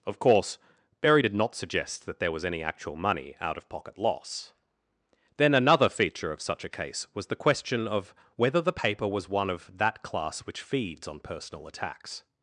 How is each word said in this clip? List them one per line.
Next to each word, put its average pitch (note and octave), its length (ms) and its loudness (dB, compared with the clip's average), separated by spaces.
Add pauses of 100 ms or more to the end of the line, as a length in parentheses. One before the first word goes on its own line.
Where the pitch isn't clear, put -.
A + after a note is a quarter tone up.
Of G2+ 140 -6
course, G#2+ 380 6 (440)
Berry D3+ 220 6
did G#2 140 0
not G#2+ 200 0
suggest - 520 -6
that - 120 -10
there F2 120 0
was D#2+ 140 -4
any E2+ 180 -4
actual D#2 340 -6
money E2 440 -2
out D#2+ 160 -4
of - 120 -14
pocket - 300 -12
loss. - 540 -4 (840)
Then C#3+ 180 6
another C3 340 6
feature F2 440 -2
of C#2+ 80 -10
such - 240 -6
a - 40 -10
case - 460 -8
was G2+ 120 -8
the - 80 -4
question B2+ 520 0
of G2+ 260 -4 (240)
whether C3+ 260 2
the F3 100 0
paper G#2+ 380 -2
was G2 200 -2
one G2 220 0
of F2 260 -6
that G#2+ 260 0
class D#2 380 -4
which - 220 -12
feeds F#2+ 460 -6
on D2+ 120 -10
personal D#2 480 -12
attacks. - 560 -10 (180)